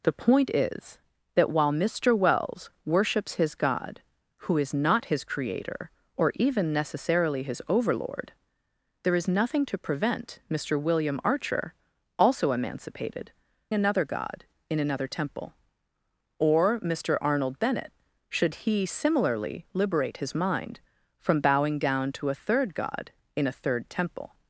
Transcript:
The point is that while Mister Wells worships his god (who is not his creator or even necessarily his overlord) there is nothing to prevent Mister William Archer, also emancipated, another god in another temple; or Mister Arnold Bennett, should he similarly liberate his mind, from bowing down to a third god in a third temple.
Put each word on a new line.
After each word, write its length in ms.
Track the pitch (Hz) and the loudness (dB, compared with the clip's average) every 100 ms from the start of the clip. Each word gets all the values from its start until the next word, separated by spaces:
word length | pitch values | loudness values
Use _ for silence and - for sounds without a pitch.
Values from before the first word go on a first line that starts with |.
The 100 | - | 0
point 360 | - - 269 262 | 2 4 4 4
is 500 | 143 113 - - - _ _ _ | 0 0 -4 -14 -20 _ _ _
that 160 | - 165 | 2 4
while 200 | 160 147 | 4 2
Mister 440 | 147 214 - 254 | 2 0 0 2
Wells 560 | 220 180 135 - - - _ | 4 4 2 -2 -10 -16 _
worships 500 | - 170 214 214 - | 0 2 2 0 -2
his 180 | - 156 | -2 -2
god 480 | - 143 123 - - _ _ _ _ - | 0 -2 0 -6 -14 _ _ _ _ -2
(who 100 | 160 | 0
is 160 | 139 | 0
not 320 | 143 151 220 | 0 2 2
his 180 | - 143 | 2 -4
creator 680 | - - 123 92 - - - _ _ - | -2 -6 -4 -6 -8 -10 -12 _ _ 0
or 140 | 160 | 0
even 400 | - 262 240 160 | 2 0 2 0
necessarily 680 | 151 151 143 - 170 165 135 | 0 -2 -4 0 2 2 -2
his 180 | 139 120 - | -4 -8 0
overlord) 640 | 202 220 87 64 - - _ _ _ _ _ _ _ | 0 2 -2 -4 -8 -10 _ _ _ _ _ _ _
there 100 | 185 | 0
is 260 | 175 170 180 | 0 0 0
nothing 240 | 240 294 285 | 0 0 -2
to 100 | 185 | -4
prevent 640 | - 143 214 - - - _ | -4 -2 -2 -2 -8 -18 _
Mister 300 | 156 - 147 | -6 -2 -2
William 420 | 151 165 151 139 | 2 0 0 0
Archer, 520 | 190 277 - - - _ _ _ _ - | 0 -2 -2 -2 -2 _ _ _ _ 4
also 340 | 208 269 147 | 4 4 0
emancipated, 800 | 123 113 - - - - - - _ _ _ _ | 0 -2 -6 -12 -8 -8 -8 -12 _ _ _ _
another 300 | 208 202 202 | 0 2 2
god 400 | 156 - - - - _ _ | 0 -4 -6 -10 -18 _ _
in 120 | 156 | -2
another 260 | 147 139 135 | 0 -2 -4
temple; 460 | - 147 - - _ _ _ _ _ _ _ _ _ | -4 -6 -6 -12 _ _ _ _ _ _ _ _ _
or 440 | 156 160 190 226 | 4 4 4 2
Mister 340 | 170 165 - 151 | -2 -2 0 0
Arnold 340 | 147 147 131 135 | 2 0 0 -2
Bennett, 360 | 240 240 - _ _ _ _ | -2 -2 -6 _ _ _ _
should 380 | - 175 - - | 0 0 0 -2
he 180 | 214 | 0
similarly 800 | 185 - 302 320 156 110 90 170 - | -2 -2 0 2 2 0 -4 -8 -8
liberate 440 | 180 202 165 127 - | -2 0 0 -2 -4
his 180 | 139 | -6
mind, 460 | 160 190 143 - 123 _ _ _ _ | -2 -2 -2 -6 -14 _ _ _ _
from 220 | - 143 | 0 2
bowing 400 | 139 139 151 151 | 4 4 2 0
down 320 | 143 135 135 | 0 0 -2
to 200 | - 143 | -4 -4
a 100 | 139 | -4
third 340 | - 247 240 | -2 0 0
god 380 | - - - - _ _ - | -4 -6 -8 -12 _ _ -2
in 100 | 139 | -2
a 100 | - | -2
third 320 | 143 120 - | -2 -2 -4
temple. 460 | - 175 - - _ | -4 -4 -6 -14 _